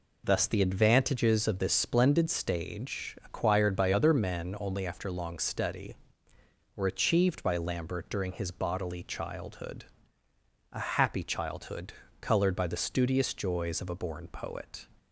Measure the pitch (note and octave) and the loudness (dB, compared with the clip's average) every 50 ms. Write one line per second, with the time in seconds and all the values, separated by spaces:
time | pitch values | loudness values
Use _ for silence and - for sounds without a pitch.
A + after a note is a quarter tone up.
0 | _ _ _ _ - G2+ G2 - - - - G2+ F#2+ F#2 G2 F#2+ A2 G#2+ A#2 C3 | _ _ _ _ 2 2 2 2 4 2 4 4 4 2 4 4 6 6 6 6
1 | C3 - C3 - A#2+ A2+ A2 A2 - A2 G2+ F#2+ F#2+ G2 - - - - - A#2+ | 4 2 0 2 4 4 4 4 2 0 0 0 0 0 0 0 0 2 4 4
2 | B2 C3+ D3 D#3 E3 D#3+ - - - - F2+ E2+ E2+ F2 F2+ F#2+ B2+ - - - | 6 6 6 4 2 0 -2 -4 -2 -2 -2 -2 -2 -6 -6 -8 -8 -8 -8 -10
3 | - - - - - - - - - A2 G#2 G#2+ G#2+ G#2 G2 G2 F#2+ F#2+ F#2+ G#2+ | -10 -12 -14 -16 -18 -14 -8 0 2 4 4 6 4 4 2 2 2 4 4 6
4 | C3 D#3+ D#3 C3+ G2+ F2+ F2+ E2+ E2+ F2+ G2 G2+ G2+ G2 F#2+ G2 F#2+ F2+ - - | 6 6 4 4 2 0 -2 -2 -4 -6 -6 -4 -4 -4 -2 -2 -4 -4 -6 -6
5 | - G2 F2+ F2+ E2+ E2 E2+ E2 - - - - G#2 F2+ F#2 F2+ - A2 A#2 - | -6 -6 -4 -4 -4 -6 -6 -4 -6 -4 -2 -2 -2 -2 -4 -6 -10 -12 -14 -16
6 | - _ _ _ _ _ - - _ _ _ _ _ _ _ - F#2+ F#2+ - - | -20 _ _ _ _ _ -20 -20 _ _ _ _ _ _ _ 0 0 0 0 0
7 | - - E3+ F3 F3+ F#3 - - - F#2+ F2 F2 E2+ F2 F2 E2+ E2 E2 F2+ F2 | 0 4 4 4 4 4 0 0 -2 0 0 2 0 -2 -2 -4 -4 -4 -6 -6
8 | - - - G2+ F#2+ F2+ F2 - G#2 F2 - - G2 F2 F2+ F#2 F#2 F2+ F2+ F2 | -4 -2 -2 -2 -2 -2 -4 -4 -6 -6 -4 -2 -2 -2 0 -2 -4 -4 -6 -6
9 | F2 - - - E2+ F2 F2+ F2+ F2+ F2 - - - G1+ G1+ - - - - _ | -8 -8 -6 -6 -6 -6 -6 -8 -8 -10 -10 -10 -10 -10 -10 -12 -14 -18 -20 _
10 | _ _ _ _ _ _ _ _ _ _ _ _ _ _ - A2 - - - - | _ _ _ _ _ _ _ _ _ _ _ _ _ _ -8 -8 -6 -2 2 0
11 | C3+ A#2+ - F#2+ E2+ - - - E2 D#2+ E2 F2+ - - G2 F#2 F#2 - - - | 0 2 0 -4 -4 -4 -4 -4 -4 -4 -6 -8 -8 -8 -8 -8 -8 -10 -14 -18
12 | - - _ _ - - A#2 G2+ G2+ G2 F#2 - F2+ F2 F2 - - - - B2+ | -20 -20 _ _ 0 2 2 4 4 2 2 0 0 -2 -2 -4 -6 -2 2 2
13 | B2+ B2+ C3 C3 B2+ - - - - F#2+ F2+ F2 E2+ E2+ E2 - G2+ F2 F2 - | 2 4 2 0 0 -2 -4 -4 -2 -2 -2 0 -2 -2 -4 -4 -4 -6 -6 -4
14 | F#2 E2 D#2 D#2+ E2+ - - - - G1+ G1+ G1+ G1+ _ - - - _ - _ | -4 -6 -6 -8 -10 -10 -8 -8 -8 -6 -8 -8 -10 _ -14 -18 -18 _ -20 _
15 | _ _ | _ _